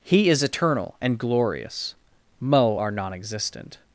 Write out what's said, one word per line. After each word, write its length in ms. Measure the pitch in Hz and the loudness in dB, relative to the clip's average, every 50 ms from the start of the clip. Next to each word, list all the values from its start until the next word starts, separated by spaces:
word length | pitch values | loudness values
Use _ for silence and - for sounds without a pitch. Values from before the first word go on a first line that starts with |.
| _ | _
He 260 | - 175 196 214 175 | 4 4 4 6 4
is 140 | 160 135 143 | 4 2 0
eternal 520 | 131 - - 170 165 147 117 87 85 _ _ | -2 -2 0 0 0 0 0 -4 -6 _ _
and 180 | 127 127 123 113 | -2 -2 -2 -2
glorious; 760 | 127 120 120 120 120 107 80 67 55 - - - - - - _ _ _ _ _ _ _ _ _ | -2 0 2 2 2 0 -2 -6 -8 -10 -12 -10 -12 -12 -14 _ _ _ _ _ _ _ _ _
mo 380 | 127 135 147 139 123 113 104 | 0 4 4 4 6 4 2
are 140 | 107 107 107 | 0 -2 -4
non 220 | 104 101 95 95 | -4 -4 -6 -6
existent. 640 | 95 90 101 107 110 107 - - - 113 - - - - _ _ | -8 -10 -10 -10 -8 -6 -6 -8 -8 -12 -18 -18 -20 -20 _ _